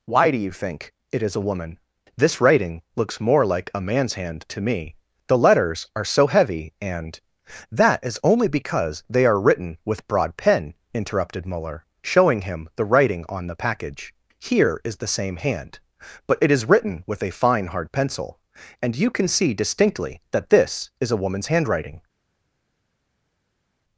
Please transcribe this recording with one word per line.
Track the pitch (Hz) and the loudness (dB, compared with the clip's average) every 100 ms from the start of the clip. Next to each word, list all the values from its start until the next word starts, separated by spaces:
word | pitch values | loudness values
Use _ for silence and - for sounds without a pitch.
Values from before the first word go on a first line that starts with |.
| - | 0
"Why | 120 139 | 2 2
do | 131 | 2
you | 98 | -4
think | 90 98 73 - _ _ | -6 -8 -8 -14 _ _
it | 123 | -4
is | 107 | -2
a | 104 101 | -2 -4
woman? | 92 82 85 _ _ _ - | -4 -6 -14 _ _ _ 0
This | 156 - | 0 6
writing | 123 147 90 82 _ | 6 6 2 -8 _
looks | - 107 - | -4 -4 -2
more | 107 147 | 2 2
like | 107 90 - | 4 0 -2
a | 101 | -8
man's | 92 123 127 | -2 -2 -2
hand | - 87 80 - | -4 -8 -10 -10
to | - | -6
me. | 104 104 78 - _ _ - | -4 -4 -8 -18 _ _ 0
The | 127 | 4
letters | 156 214 87 82 - | 6 4 2 -4 -10
are | 107 | -8
so | 101 - | -2 2
heavy | 143 190 131 82 80 _ | 4 4 2 -2 -8 _
and" | 98 85 80 - _ _ _ - - | -8 -6 -8 -14 _ _ _ -20 -10
"That | 113 220 131 | 2 4 4
is | 123 - | -4 0
only | 156 233 208 | 2 2 2
because | 143 - 147 82 78 _ | -2 -2 -2 -2 -6 _
they | 123 127 | 2 4
are | 101 | 4
written | 110 - 85 87 | 2 2 -2 -8
with | - 104 - | -6 -6 -2
broad | 101 85 - | 0 0 0
pen," | 208 165 76 - _ | 2 2 -2 -14 _
interrupted | 117 101 98 87 95 | -6 -4 -4 -4 -8
Muller, | 87 85 80 76 _ _ | -8 -8 -8 -12 _ _
showing | - 180 185 113 | 0 4 4 2
him | 95 82 87 - | -4 -10 -10 -6
the | |
writing | 104 127 131 90 82 | 2 4 4 -2 -6
on | 95 | -8
the | 87 | -8
package; | 85 120 107 78 71 - _ _ _ | -6 -6 -6 -10 -12 -18 _ _ _
"here | - 240 117 80 | -2 2 2 2
is | 117 104 | -8 -8
the | 107 | -6
same | - 98 | -4 -4
hand, | 87 117 92 65 - _ _ - - | -4 -4 -4 -8 -20 _ _ -20 -18
but | - 131 | -2 2
it | 156 | 4
is | 139 113 | 2 4
written | 196 107 85 | 2 2 -8
with | - 104 | -8 -6
a | 98 | -6
fine | - 123 120 90 | 0 2 2 -2
hard | 90 80 | -6 -4
pencil, | 139 135 - - - _ - - _ | -4 -4 -4 -10 -12 _ -20 -20 _
and | 127 | -6
you | 117 233 | -2 -2
can | - 180 | 0 -2
see | - 170 | 0 0
distinctly | 98 104 - 208 - 73 69 _ | 0 -4 2 2 2 -8 -8 _
that | 113 - | -4 4
this | 202 82 - - _ | 4 4 -4 -12 _
is | 120 | -2
a | 110 | 0
woman's | 95 98 101 | 0 -4 -2
handwriting. | 165 135 85 78 80 _ _ _ _ _ _ _ _ _ _ _ _ _ _ _ _ _ _ _ | -2 0 -2 -4 -14 _ _ _ _ _ _ _ _ _ _ _ _ _ _ _ _ _ _ _